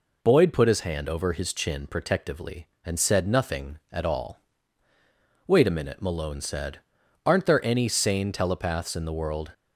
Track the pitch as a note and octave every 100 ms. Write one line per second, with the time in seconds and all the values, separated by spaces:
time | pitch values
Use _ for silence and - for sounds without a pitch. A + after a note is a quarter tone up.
0 | _ _ A#2 C#3 F3+ - A2+ G#2 F#2 D2
1 | D2 D#2+ F2+ E2+ F2+ - - D2 C#2+ -
2 | - F#2+ - D#2+ - E2+ - _ F2+ F2
3 | - G2+ F2+ B2+ - C#2 C#2 D2+ _ F2
4 | E2 C2+ A#1 - _ _ _ _ _ _
5 | _ _ _ _ - F#3 G#2 E2 D2+ -
6 | F#2 E2 D#2 C#2+ - D2+ C#2+ - _ _
7 | _ _ - F#3 F3+ D3+ A2+ B2 A#2+ -
8 | G#2+ G2 G2 - F#2 F2+ F2 E2 - E2+
9 | D#2+ D#2+ D#2+ D#2 D#2+ _ _